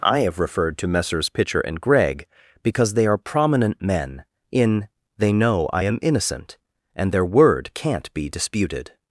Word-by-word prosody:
I - - +4
have - - -2
referred 80 -2 -2
to 95 - -3
Messrs. 85 -2 -1
Pitcher - - -1
and 80 0 -7
Gregg - - +2 0.4
because 115 -1 +1
they 115 -1 +3
are 105 0 +3
prominent 135 -1 0
men, 80 -9 -3 0.3
in 110 -4 +1 0.3
they 105 -1 +2
know 110 +1 +2
I 95 - 0
am 100 +5 -1
innocent, 145 - -1 0.4
and 95 +1 -2
their 90 -2 +2
word 90 - +5
can't - - -4
be 75 -1 -6
disputed. - - -4
105 Hz, 165 wpm, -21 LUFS, 90-115 Hz, 0.4 s, word